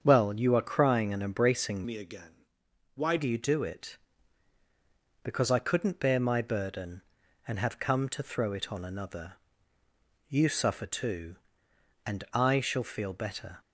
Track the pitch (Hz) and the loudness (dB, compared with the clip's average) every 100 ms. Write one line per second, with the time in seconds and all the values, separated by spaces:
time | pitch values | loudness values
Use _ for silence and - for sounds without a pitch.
0 | 143 131 104 104 123 120 - - 143 120 | 8 8 6 2 4 2 2 4 4 4
1 | 107 101 101 98 120 127 - 98 104 110 | 2 -2 -4 2 4 4 -2 -4 -6 -8
2 | 90 101 82 80 _ _ _ _ _ - | -10 -14 -18 _ _ _ _ _ _ -4
3 | 156 170 135 117 139 151 98 80 - - | 0 0 0 0 0 0 -2 -6 -14 -18
4 | _ _ _ _ _ _ _ _ _ _ | _ _ _ _ _ _ _ _ _ _
5 | _ _ - - 127 123 - 170 202 175 | _ _ -8 -2 2 2 2 0 0 0
6 | 131 127 123 120 117 110 95 95 87 90 | 2 2 2 0 0 -2 -2 -6 -10 -12
7 | _ _ _ _ - 104 117 - - 131 | _ _ _ _ -8 -2 -4 -4 -2 0
8 | 135 - - - 110 98 - 98 90 98 | 0 -6 -6 -2 -2 -2 -6 -8 -6 -8
9 | 98 85 82 - _ _ _ _ _ _ | -8 -10 -12 -16 _ _ _ _ _ _
10 | _ _ _ 139 156 - 107 - 101 - | _ _ _ 2 2 2 0 0 -8 -4
11 | 123 90 82 90 _ _ _ _ _ _ | -4 -4 -8 -14 _ _ _ _ _ _
12 | - 101 - 120 127 135 - 131 117 - | -8 -8 -4 2 4 2 0 -4 -4 -4
13 | 98 95 107 - 95 87 _ | -6 -4 -8 -8 -14 -16 _